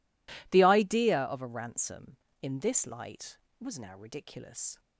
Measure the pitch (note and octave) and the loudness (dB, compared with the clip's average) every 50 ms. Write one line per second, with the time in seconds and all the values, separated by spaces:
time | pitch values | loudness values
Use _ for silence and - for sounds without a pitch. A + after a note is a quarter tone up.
0 | _ _ _ _ _ - - - - - - F#3 F#3 F3+ G3+ A3 G#3+ F#3+ G#3+ A3+ | _ _ _ _ _ -20 -18 -18 -8 4 6 8 10 10 8 6 4 2 2 2
1 | A#3+ A3 F3 C#3 C3 - - C3 B2+ A#2+ A#2 A#2 A#2 A#2 - - - - F#2 F#2 | 4 4 2 2 0 -2 -4 -8 -8 -8 -8 -8 -10 -8 -6 -8 -8 -8 -8 -14
2 | - - C3+ _ _ _ _ _ - C3+ C3+ C3+ - - C4 - - B2+ A#2 A#2+ | -16 -20 -20 _ _ _ _ _ -8 -6 -6 -2 -2 0 0 0 -4 -4 -10 -12
3 | A2+ G#2 G#2 _ - - - _ _ _ _ _ A#3 C4+ G#3+ C#3 A2 F#2 F#2 F#2+ | -12 -14 -14 _ -16 -18 -18 _ _ _ _ _ -12 -12 -10 -12 -12 -14 -14 -18
4 | G#2 A2+ - D3 _ - - - - - A#2 - - - - _ _ _ _ | -18 -14 -14 -14 _ -12 -16 -16 -16 -14 -14 -12 -12 -12 -12 _ _ _ _